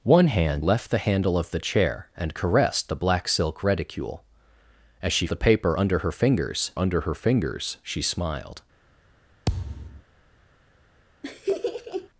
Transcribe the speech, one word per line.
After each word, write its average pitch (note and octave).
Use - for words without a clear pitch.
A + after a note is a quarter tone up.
One E3
hand D#2+
left F#2
the A2+
handle F#2+
of E2+
the E2
chair -
and D#2+
caressed G2
the E2
black F2+
silk -
reticule. F2
As F2+
she F2
the -
paper G#2
under G2+
her E2
fingers A2
under F2+
her D#2
fingers -
she -
smiled. -